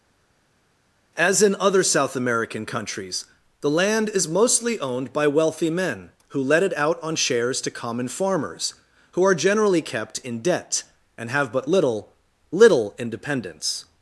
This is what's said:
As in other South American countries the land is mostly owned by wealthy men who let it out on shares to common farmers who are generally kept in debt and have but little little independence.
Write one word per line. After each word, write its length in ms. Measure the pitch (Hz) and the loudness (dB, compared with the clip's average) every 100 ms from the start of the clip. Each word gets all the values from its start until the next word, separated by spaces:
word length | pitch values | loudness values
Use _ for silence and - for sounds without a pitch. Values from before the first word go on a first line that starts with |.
| _ _ _ _ _ _ _ _ _ _ _ - | _ _ _ _ _ _ _ _ _ _ _ 0
As 280 | 170 185 | 2 4
in 100 | 208 196 | 2 4
other 240 | 190 190 | 2 2
South 320 | 175 160 135 127 | 2 0 0 -2
American 500 | 123 117 110 110 107 | 0 0 -2 -6 -6
countries 600 | 120 107 - 95 - - _ _ _ | -6 -6 -10 -8 -10 -12 _ _ _
the 100 | 147 | -2
land 400 | 156 196 220 214 | 0 2 0 0
is 180 | 196 185 | -2 -2
mostly 520 | 175 240 - 233 220 | 2 2 2 -2 -4
owned 320 | 135 123 135 | -4 -6 -4
by 160 | 151 147 | 0 2
wealthy 420 | 143 160 - 165 | 4 0 0 -2
men 400 | 170 185 101 87 _ _ | -2 -4 -6 -12 _ _
who 120 | 143 | -4
let 220 | 131 156 | 2 2
it 100 | 190 | 2
out 240 | 151 147 170 | 0 -2 -2
on 120 | 156 160 | -4 -4
shares 440 | - 120 120 131 | 0 0 0 -4
to 100 | - | -6
common 380 | - 120 117 123 | -8 -8 -6 -6
farmers 640 | - 190 185 101 82 - - _ _ _ | -4 -2 -2 -4 -8 -10 -10 _ _ _
who 120 | - | 0
are 120 | 190 | 2
generally 480 | 180 175 214 208 175 | 4 2 4 2 2
kept 360 | - 120 107 - | 0 -8 -8 -10
in 220 | 127 117 | -10 -4
debt 420 | 139 170 - - - _ _ - | -2 -2 -4 -8 -8 _ _ -14
and 120 | 117 | -4
have 220 | 143 135 | -2 0
but 160 | 127 147 | -2 0
little 400 | 190 143 110 - _ _ _ _ | 2 2 -2 -8 _ _ _ _
little 440 | 175 226 147 104 - | 6 8 8 0 -6
independence. 840 | 117 110 143 139 92 78 - - - _ | -8 -8 -4 -6 -6 -8 -8 -8 -12 _